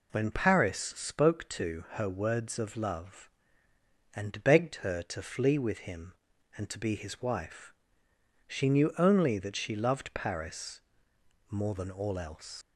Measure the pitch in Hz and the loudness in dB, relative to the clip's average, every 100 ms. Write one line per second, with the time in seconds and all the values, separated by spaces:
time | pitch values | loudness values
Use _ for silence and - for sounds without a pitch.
0 | _ 107 107 - 190 185 104 - - - | _ -2 -2 2 4 6 4 0 -10 -8
1 | - - 151 165 - - 90 82 - - | -10 4 4 4 -8 -4 -4 -4 -10 -4
2 | 104 92 107 117 113 - 107 113 107 82 | -4 0 0 0 -2 -4 -4 -2 -4 -4
3 | 92 - - _ _ _ _ _ _ _ | -8 -18 -20 _ _ _ _ _ _ _
4 | _ - 104 107 131 160 170 - 98 87 | _ -8 -8 0 6 6 6 -6 -4 -4
5 | - - - - 127 147 117 87 - 85 | -6 -10 -8 0 2 2 -2 -4 -10 -12
6 | 92 _ _ _ _ - 104 101 110 104 | -14 _ _ _ _ -10 -8 -4 -4 -4
7 | 104 - 123 110 80 - - _ _ _ | -6 -6 -4 -4 -6 -16 -20 _ _ _
8 | _ _ _ _ _ - 135 139 156 - | _ _ _ _ _ -2 4 4 4 4
9 | 180 202 156 104 101 - - 107 117 135 | 6 6 4 0 -4 -6 -6 0 0 0
10 | - - 113 85 80 - - - _ _ | -4 -6 -4 -4 -6 -10 -14 -16 _ _
11 | _ _ _ _ _ 104 104 95 92 95 | _ _ _ _ _ -4 -2 -2 -6 -4
12 | 104 92 82 76 - - - | -4 -2 -6 -10 -14 -16 -18